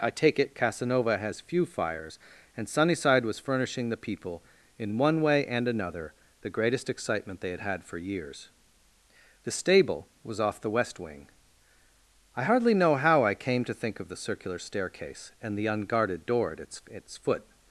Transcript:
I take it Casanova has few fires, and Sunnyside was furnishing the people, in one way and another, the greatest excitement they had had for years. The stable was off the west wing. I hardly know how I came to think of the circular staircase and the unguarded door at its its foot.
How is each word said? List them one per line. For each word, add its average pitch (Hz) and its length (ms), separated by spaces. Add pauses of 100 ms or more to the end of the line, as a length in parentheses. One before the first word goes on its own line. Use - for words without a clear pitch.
I 117 80
take 147 300
it 139 160
Casanova 120 640
has 104 220
few 175 240
fires, 80 520 (400)
and 113 100
Sunnyside 147 560
was 110 160
furnishing 127 500
the 113 80
people, 87 460 (360)
in 107 180
one 156 240
way 147 240
and 120 220
another, 87 480 (260)
the 110 80
greatest 120 400
excitement 104 520
they 92 100
had 87 80
had 95 260
for 85 140
years. 87 500 (920)
The 113 80
stable 170 560 (160)
was 110 160
off 104 200
the 110 120
west 117 280
wing. 73 300 (1040)
I 123 80
hardly 233 300
know 175 220
how 151 280
I 101 120
came 123 300
to 117 80
think 107 260
of 90 80
the 87 100
circular 92 400
staircase - 840
and 104 160
the 107 100
unguarded 107 580
door 98 280
at 76 60
its - 280
its - 300
foot. - 340 (180)